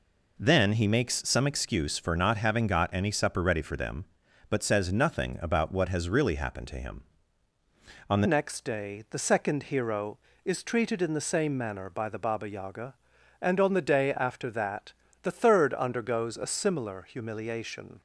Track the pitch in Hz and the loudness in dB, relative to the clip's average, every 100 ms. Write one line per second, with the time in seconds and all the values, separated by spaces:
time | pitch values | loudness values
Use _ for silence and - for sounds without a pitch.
0 | _ _ _ - 101 165 101 107 104 113 | _ _ _ -2 4 6 6 4 4 2
1 | 123 - - 117 139 143 - 101 71 - | 0 -4 0 2 2 -2 -2 0 0 -2
2 | - 85 92 107 110 110 110 87 87 92 | -2 2 2 2 0 2 2 2 2 0
3 | 101 - 104 - 87 82 - 71 58 64 | -2 0 0 2 2 2 -2 -4 -4 -6
4 | - _ _ _ - 107 - 104 87 104 | -10 _ _ _ -4 -2 2 2 4 2
5 | 156 - 62 64 82 80 80 92 92 92 | 0 0 -4 -4 0 0 0 0 0 0
6 | 85 117 135 71 65 60 58 64 64 50 | 0 0 2 0 -4 -6 -10 -8 -10 -12
7 | - _ _ _ _ _ _ _ - - | -18 _ _ _ _ _ _ _ -20 -20
8 | - 104 208 151 151 - - 110 101 101 | 0 2 4 4 0 -8 -6 -6 -6 -12
9 | - 143 - 202 - 147 - 139 113 107 | -10 -6 2 2 2 -2 -2 -2 0 -2
10 | 104 - _ _ - 175 - 233 226 208 | -2 -8 _ _ -4 -4 -2 0 0 0
11 | 170 156 - 170 156 131 117 101 95 90 | 0 0 0 0 0 0 -2 -6 -8 -6
12 | 110 104 117 107 104 101 95 107 127 - | -6 -2 -2 -2 -4 -8 -10 -10 -12 -14
13 | _ _ _ _ 180 190 196 185 147 139 | _ _ _ _ -2 2 2 2 4 4
14 | 135 135 127 - 127 110 101 104 - _ | 2 0 -2 -4 -6 -2 -2 -4 -10 _
15 | _ _ - - 226 202 143 143 131 120 | _ _ -8 2 4 6 4 2 -2 -4
16 | 110 117 117 - 117 - 208 170 107 95 | -2 -2 -2 -6 -6 -2 -2 -2 -6 -10
17 | 92 131 113 107 113 117 107 - 95 - | -12 -10 -8 -6 -6 -6 -8 -12 -14 -18